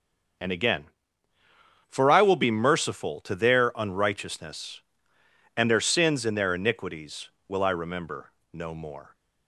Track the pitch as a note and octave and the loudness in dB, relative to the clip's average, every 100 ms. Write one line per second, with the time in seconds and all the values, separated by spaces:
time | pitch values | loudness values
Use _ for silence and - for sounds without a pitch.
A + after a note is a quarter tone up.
0 | _ _ _ _ F#2 F2 A#2 E2+ D2 _ | _ _ _ _ -6 -2 0 -2 -6 _
1 | _ _ _ _ _ _ _ _ _ - | _ _ _ _ _ _ _ _ _ 2
2 | C3+ E3+ G#3 E3 B2+ A2 B2 D#3+ - F#2 | 6 8 6 4 2 2 2 2 -2 -6
3 | F#2 D2 - F#2 A2+ B2+ A#2+ A#2 G#2 F#2 | -8 -8 -8 0 2 4 2 -2 -6 0
4 | G#2 G#2 F2+ - D#2+ - - - _ _ | -2 -2 -10 -12 -12 -14 -14 -16 _ _
5 | _ _ _ _ _ - A#2 A2+ - F3 | _ _ _ _ _ -2 2 2 2 2
6 | E3 C#3+ A#2 G#2 F#2+ F2+ G#2 A#2 F#2 D#2+ | 2 2 -2 0 -2 0 -2 -2 -8 -10
7 | D2+ - - _ - F#2+ F#2+ F2 E2+ F2 | -14 -16 -18 _ -8 -2 0 0 -4 -8
8 | E2 C#2 - _ _ D#2+ E2 D#2+ D#2 C#2 | -8 -12 -14 _ _ -12 -10 -10 -12 -14
9 | C#2 _ _ _ | -18 _ _ _